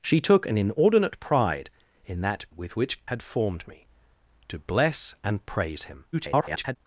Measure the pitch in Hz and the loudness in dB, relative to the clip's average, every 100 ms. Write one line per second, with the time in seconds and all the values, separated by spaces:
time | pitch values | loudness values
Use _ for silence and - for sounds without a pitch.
0 | - 160 - 196 - 107 101 - 185 214 | 2 2 6 4 6 2 2 4 6 6
1 | 190 - - 139 104 73 - _ _ _ | 2 -4 0 2 2 0 -8 _ _ _
2 | - 90 98 101 - 85 87 - 135 - | -10 -4 -2 -2 -8 -12 -8 -4 -4 -4
3 | - 120 - 127 107 87 - - _ _ | -6 -10 -4 -2 -2 -2 -10 -20 _ _
4 | _ _ _ _ - 82 - 95 156 147 | _ _ _ _ -14 -12 -4 0 0 0
5 | - - 98 104 - - 82 76 - 69 | -10 -6 -4 -4 -4 -4 -4 -6 -10 -14
6 | _ 165 - 139 - - - 123 | _ -6 0 0 0 -6 -6 -8